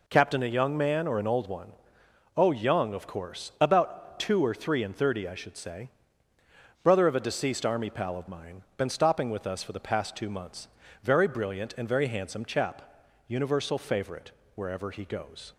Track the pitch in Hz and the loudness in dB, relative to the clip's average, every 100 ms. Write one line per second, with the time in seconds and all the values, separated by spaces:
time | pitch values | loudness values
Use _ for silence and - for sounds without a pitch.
0 | _ 151 143 139 123 120 135 151 147 151 | _ 4 6 2 0 2 2 2 0 0
1 | 165 110 107 123 95 90 95 - _ _ | 0 0 2 0 -2 -10 -10 -20 _ _
2 | _ _ _ - 185 127 117 170 113 98 | _ _ _ 2 4 4 2 2 2 -4
3 | - 107 87 - - _ 151 180 160 - | -6 -8 -8 -12 -16 _ 6 6 4 -6
4 | - - - 202 131 104 - 143 101 98 | -16 -8 2 4 4 0 0 0 0 0
5 | 139 113 92 90 - - 90 85 127 _ | 0 2 -4 -8 -12 -12 -12 -12 -14 _
6 | _ _ _ _ _ - - _ 165 185 | _ _ _ _ _ -20 -20 _ 6 8
7 | 175 131 120 - 139 120 117 117 107 117 | 6 4 -2 -2 -2 0 0 0 -2 -4
8 | 95 90 90 85 85 92 - - 131 - | -4 -6 -8 -14 -14 -18 -20 -4 -4 4
9 | 160 160 127 107 98 92 - 92 - 110 | 2 4 -2 -4 -4 -6 -8 -10 0 0
10 | 104 - 107 98 87 - - _ - - | 0 -6 -6 -6 -10 -14 -18 _ -20 -8
11 | 104 143 190 117 101 98 113 - 113 127 | 2 4 4 0 -4 -4 -6 -6 -2 0
12 | 139 113 95 110 113 151 104 - - - | 0 -2 -6 -8 -4 -2 -2 -6 -20 -20
13 | _ _ - 123 139 143 - 139 - 104 | _ _ -6 -4 0 0 0 -6 0 -2
14 | 95 82 - _ _ - 95 92 98 104 | -2 -12 -14 _ _ -8 -6 -4 -6 -8
15 | 98 101 73 - - | -8 -8 -8 -16 -18